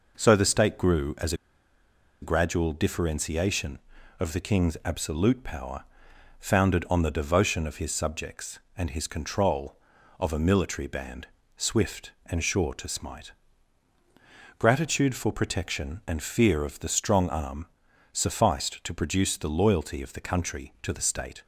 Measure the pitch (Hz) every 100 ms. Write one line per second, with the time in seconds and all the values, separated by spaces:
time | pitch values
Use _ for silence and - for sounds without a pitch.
0 | _ - - 104 95 - 110 - 92 82
1 | 71 - 82 82 _ _ _ _ _ _
2 | _ _ - 82 85 90 82 73 98 -
3 | 85 76 - 80 98 - 76 65 - -
4 | - - 85 85 - 98 85 78 87 80
5 | - 78 104 127 - 69 65 67 - -
6 | - - - - - 101 95 87 - 87
7 | 80 73 71 87 107 90 78 - 78 -
8 | 80 76 73 - - - _ - 85 80
9 | - - 73 - 98 69 69 _ _ _
10 | - - 85 76 85 98 78 - 69 67
11 | 65 64 - _ _ _ - 117 90 -
12 | - _ - 87 - 101 76 64 - -
13 | 69 65 - _ _ _ _ _ _ _
14 | _ _ _ - - _ 113 131 165 -
15 | 139 123 110 - 110 - - - 71 82
16 | - 80 - - 113 76 71 - - -
17 | - 98 87 78 69 71 85 _ _ _
18 | _ - 98 - 110 69 - - - 87
19 | 80 95 95 - 80 78 107 92 - 71
20 | 67 - - 90 - 73 65 _ - -
21 | - - 64 -